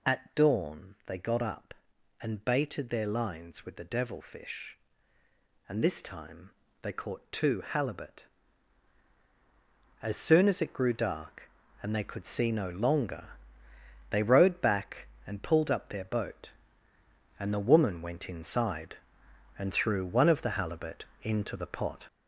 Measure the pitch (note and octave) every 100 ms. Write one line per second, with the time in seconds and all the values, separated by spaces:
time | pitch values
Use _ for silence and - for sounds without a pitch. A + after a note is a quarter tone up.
0 | - C3 - - D3+ A2+ D2+ D#2 F#2+ -
1 | - F#2+ A#2 A#2 A#2 E2 _ - _ _
2 | _ _ A#2 G#2 - B2+ D3 - A#2+ A#2
3 | G#2+ A2+ A2 D#2+ E2+ - - F#2 - A#2+
4 | B2 D#2+ - - - - - - _ _
5 | _ _ _ _ _ _ - G2+ D#3+ -
6 | - F2 D#2 E2 G2 _ _ _ G#2 -
7 | G#2+ F#2 _ - D3 G#2 - D3+ C3+ F2
8 | D#2 - - _ _ _ _ _ _ _
9 | _ _ _ _ _ _ _ _ _ _
10 | A2+ G#2+ - D#3+ G3+ F#3 D#3 - B2 A#2+
11 | G#2 D#2 D#2 - - _ _ - G#2 G#2+
12 | G2+ G#2 - - A#2 A2 F#2+ F2+ A#2+ D3+
13 | A#2 D#2+ E2+ - - - - - - -
14 | - G#2+ G#2+ C3 F#3 F3+ A#2 G2+ - -
15 | - - - G#2 - D#3+ D3 A#2 - G2+
16 | F#2+ A#2 F2+ - - - _ _ _ _
17 | _ _ _ - G2+ G#2 G2+ D#3+ B2 E2+
18 | E2+ F2 - E2+ D#2+ B2 A2+ D#2+ D#2+ -
19 | _ _ - - - - G2 - A2+ G2+
20 | F#2 G#2+ D#3+ D3+ A#2 G2+ E2+ E2 E2 -
21 | - _ A2 G#2+ G2 F2+ F2 - F#2 -
22 | - _